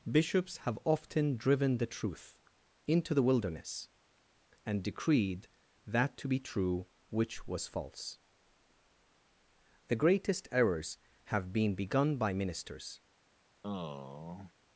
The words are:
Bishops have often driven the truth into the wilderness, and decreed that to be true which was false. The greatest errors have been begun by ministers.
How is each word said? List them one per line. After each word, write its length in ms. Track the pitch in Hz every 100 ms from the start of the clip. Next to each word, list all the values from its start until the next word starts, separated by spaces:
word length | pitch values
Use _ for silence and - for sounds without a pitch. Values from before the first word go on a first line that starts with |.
| -
Bishops 480 | 139 165 185 180 -
have 220 | - 107
often 500 | - 156 - 160 147
driven 420 | 123 127 139 139 123
the 100 | 117
truth 520 | - 104 - - _ _ _ _ _ -
into 260 | 165 165
the 100 | 143
wilderness, 680 | 123 131 98 78 - - - _ _ _ _ _ _ _
and 160 | - 104
decreed 680 | 98 - - 143 98 92 - _ _ _
that 320 | - 117 139 -
to 100 | 135
be 100 | 123
true 480 | - 104 92 90 92 _ _
which 380 | 107 113 - -
was 200 | 90 -
false. 520 | 92 69 - - - _ _ _ _ _ _ _ _ _ _ _ _ _ _ _ _ -
The 80 | 117
greatest 500 | 160 196 - 180 -
errors 460 | 127 113 82 80 - _ _
have 280 | - 104 92
been 220 | 104 110
begun 400 | 92 98 135 147 139
by 160 | 107
ministers. 680 | 95 95 85 - 76 - - _ _ _ _ _ _ 104 98 82 69 67 73 82 90 95 _ _